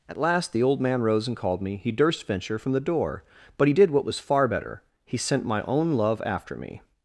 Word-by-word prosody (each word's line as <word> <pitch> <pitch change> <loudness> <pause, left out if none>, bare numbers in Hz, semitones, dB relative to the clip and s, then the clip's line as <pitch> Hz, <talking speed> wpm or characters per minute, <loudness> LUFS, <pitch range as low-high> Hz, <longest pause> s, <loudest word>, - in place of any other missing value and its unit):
At - - -12
last 175 +2 +1
the 115 +2 +1
old 135 +1 +2
man 130 -1 +1
rose 110 0 +1
and 120 -2 -4
called 90 -3 -3
me, 95 +1 -5
he 110 +4 -4
durst 150 +8 +1
venture 110 +1 -4
from 130 - -4
the 135 - +2
door; 160 +4 -2 0.3
but 140 - +4
he 145 - +5
did 195 +7 +7
what 145 -1 +2
was - - -4
far 140 -2 +2
better, - - -5 0.2
he - - -6
sent - - -1
my 105 -1 -2
own 155 +5 0
love 110 -3 0
after - - -5
me. - - -13
130 Hz, 245 wpm, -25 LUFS, 110-145 Hz, 0.3 s, did